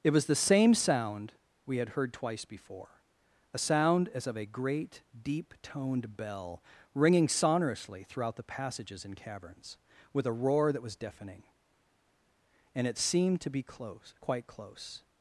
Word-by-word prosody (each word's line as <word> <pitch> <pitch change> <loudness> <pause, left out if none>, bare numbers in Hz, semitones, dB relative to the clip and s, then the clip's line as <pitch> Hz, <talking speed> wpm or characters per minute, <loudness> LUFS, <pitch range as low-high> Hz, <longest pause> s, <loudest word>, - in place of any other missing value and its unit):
It 155 - +4
was 155 -2 +5
the 150 - +2
same 210 +9 +8
sound 110 - 0 0.3
we 130 -2 -2
had 120 -2 -2
heard 135 +2 -3
twice 120 -4 -7
before; - - -17 0.5
a - - -4
sound 165 +3 +4
as 130 0 -5
of 115 - -6
a 105 - -6
great, 135 +8 -5 0.2
deep 150 +4 -5
toned 130 -7 -6
bell 95 -5 -10 0.3
ringing 160 +3 +6
sonorously 145 - +1
throughout 115 +3 -6
the - - -13
passages 120 -8 -8
and 100 -1 -13
caverns 100 -4 -14 0.4
with 140 -1 -1
a 120 - 0
roar 135 +6 +2
that 145 - -5
was 110 -4 -9
deafening. 105 -3 -13 1.3
And 125 -1 -1
it 120 - -5
seemed 175 +7 +2
to 150 - -5
be 135 -1 -4
close - - -15
quite - - -4
close. - - -14
130 Hz, 160 wpm, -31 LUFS, 110-150 Hz, 1.3 s, same